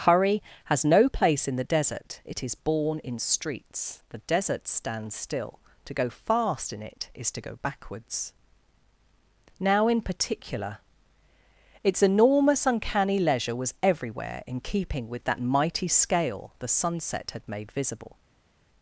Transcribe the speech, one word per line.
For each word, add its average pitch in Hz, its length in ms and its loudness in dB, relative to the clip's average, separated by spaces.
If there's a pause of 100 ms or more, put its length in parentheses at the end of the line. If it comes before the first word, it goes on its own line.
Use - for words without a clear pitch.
Hurry 190 360 6 (240)
has - 180 0
no 180 260 8
place 165 380 2
in 131 100 -2
the 127 140 -4
desert; - 540 -2
it - 180 -8
is 123 120 -6
born 156 480 -2
in 120 160 -8
streets. - 800 -6 (120)
The 113 80 -12
desert 160 460 -2
stands 110 480 -6
still; - 460 -6 (240)
to - 80 -12
go 127 160 0
fast 220 640 -2
in 104 100 -10
it - 320 -12
is - 180 -6
to 113 100 -10
go 107 200 -10
backwards. - 720 -10 (1300)
Now, 202 280 4
in 233 120 2
particular, 107 760 -6 (1040)
its 196 180 2
enormous, 269 640 6
uncanny 202 540 0
leisure 135 340 2
was 127 200 -4 (100)
everywhere 120 600 -2
in 127 160 -6
keeping 156 480 -4
with 120 160 -8
that 123 160 0
mighty 143 460 0
scale 127 720 0
the 123 80 -6
sunset - 640 -4
had - 140 -12
made 104 240 -8
visible. - 460 -8 (640)